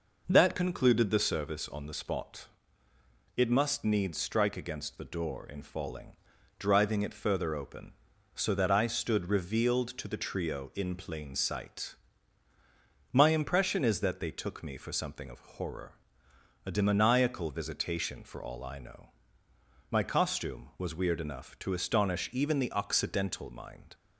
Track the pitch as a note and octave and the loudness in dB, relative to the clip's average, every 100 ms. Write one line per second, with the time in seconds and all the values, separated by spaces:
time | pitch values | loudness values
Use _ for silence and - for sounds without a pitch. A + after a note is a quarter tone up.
0 | _ _ - F3+ F#3 - F3+ F3+ B2+ A2+ | _ _ 4 6 6 2 -2 4 6 6
1 | G#2+ G2+ - E2 D2 D2+ - D2 D2 D2 | 4 2 2 -2 -2 -6 -6 -8 -6 -8
2 | - D2+ - - - _ _ _ _ _ | -4 -4 -4 -16 -18 _ _ _ _ _
3 | _ _ _ - A#2+ B2 C#3+ - G#2+ G#2 | _ _ _ 0 4 4 2 0 2 2
4 | F#2+ D#2+ - A2 G#2 F#2+ E2 D2+ - - | 2 -2 -2 2 2 0 -6 -6 -8 -10
5 | D2 E2+ E2 B1+ - D2 D2 D#2+ C#2 A#1+ | -6 -2 -2 -4 -8 -12 -8 -6 -4 -6
6 | G#1+ - _ _ _ _ G2 G2+ G#2 G#2 | -12 -20 _ _ _ _ 4 6 6 2
7 | G2+ - G#2+ F#2+ E2+ D2+ C#2 - G1+ - | -2 -2 0 2 0 -2 -6 -10 -14 -20
8 | _ _ _ - - F#2+ F#2 G2 A#2 - | _ _ _ -6 -2 2 4 4 2 -2
9 | - G#2+ F2 G2 F2+ A2 A#2+ B2 A#2 - | 0 0 2 0 2 2 2 2 -2 -6
10 | G#2 G#2 - G2 E2 C#2 C2+ - F2+ F2+ | -6 -6 -4 -2 0 -2 -6 -4 -2 -4
11 | - D#2+ D2 C2+ - C2 G1+ - - - | -6 -6 -4 -4 -2 -4 -8 -10 -12 -12
12 | _ _ _ _ _ _ _ _ _ _ | _ _ _ _ _ _ _ _ _ _
13 | _ B2+ D3+ D#3+ D3 F3+ F#3+ F#3+ B2+ G2+ | _ 6 6 4 2 0 2 2 2 2
14 | F#2+ F2 E2+ - G#2 - D#2 C2+ - - | 0 0 -6 -4 -8 -6 -10 -8 -6 -6
15 | D#2 C#2+ C2 A#1+ - - E2+ A1+ A1 - | -6 -8 -12 -14 -18 -8 -6 -6 -12 -18
16 | _ _ _ - _ _ - G2 G2+ G2+ | _ _ _ -20 _ _ -4 2 4 6
17 | A2 B2 B2+ B2 D#2+ D2 D#2 D2+ - E2+ | 6 6 2 0 -4 -4 -6 -6 -4 -2
18 | - B1 A1 - G#1 A#1+ C2 C#2 A#1+ - | -4 -8 -12 -10 -8 -8 -8 -8 -12 -14
19 | - _ _ _ _ _ _ - _ A2 | -20 _ _ _ _ _ _ -20 _ 0
20 | G#2 D3+ F3+ - D2+ A#1+ B1 - F2+ D#2 | 2 2 2 0 -4 -6 -14 -6 -4 0
21 | F2+ E2 D2+ C2+ - - - F2+ - A2 | 0 0 -2 -6 -10 -8 -4 -2 2 2
22 | G2 F2+ - B2+ C#3+ D3 B2+ G2+ - - | 2 0 -2 -2 0 0 0 -2 0 0
23 | G2+ G2+ G2 - C2+ A1+ G#1 G#1 G1+ - | 0 0 0 -4 -10 -10 -12 -14 -18 -20
24 | _ | _